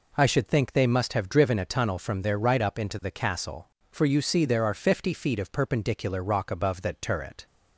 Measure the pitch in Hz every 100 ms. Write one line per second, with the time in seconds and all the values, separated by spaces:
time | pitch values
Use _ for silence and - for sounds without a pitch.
0 | _ - 139 139 - 151 127 143 127 123
1 | 117 117 95 147 131 113 90 135 113 90
2 | - 98 101 104 117 131 101 - 104 104
3 | 95 - 110 90 - 78 - _ _ -
4 | 151 143 - 180 143 117 110 101 - -
5 | - - 151 107 92 - 139 120 104 110
6 | 101 92 92 101 - 90 98 92 98 -
7 | - 87 67 - - _ _